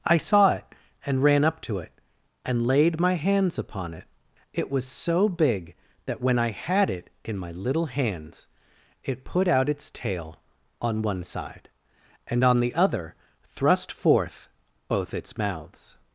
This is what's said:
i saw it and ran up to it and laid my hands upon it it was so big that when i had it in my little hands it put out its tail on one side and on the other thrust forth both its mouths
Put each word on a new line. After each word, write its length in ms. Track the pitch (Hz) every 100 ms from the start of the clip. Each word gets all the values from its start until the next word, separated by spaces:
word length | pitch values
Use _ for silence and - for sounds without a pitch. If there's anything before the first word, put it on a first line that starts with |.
i 120 | - 170
saw 360 | - 208 196
it 100 | 98 - - _ _
and 180 | - 131
ran 200 | 143 143
up 180 | 151 -
to 180 | - 98
it 120 | - _ _ _ _ _
and 220 | - 120 117
laid 320 | 135 160 160
my 140 | 180
hands 440 | 180 165 196 190 -
upon 340 | - 101 87
it 120 | 82 - _ _ _ _
it 160 | - -
was 180 | 139 127
so 420 | - - 170 208
big 460 | 170 147 101 85 - _ _
that 160 | - 117
when 160 | 127 123
i 140 | 117
had 380 | 104 - 190 175
it 200 | 90 - _
in 140 | - 101
my 140 | 87
little 340 | 87 110 151
hands 640 | 156 123 123 85 78 - - _ _ _ _ _
it 200 | - 127
put 240 | - 180 185
out 220 | 131 131
its 200 | 147 -
tail 520 | - 117 90 80 - _ _ _ _
on 200 | 117 110
one 220 | 107 95
side 460 | 87 98 76 - - _ _ _ _ _ -
and 160 | 123
on 160 | 127 123
the 140 | 120
other 420 | 160 185 113 82 _ _ _ _
thrust 360 | - 143 185 -
forth 580 | - 170 120 82 - - _ _ _ _
both 260 | 107 90
its 240 | 92 - -
mouths 600 | 104 85 80 - - - _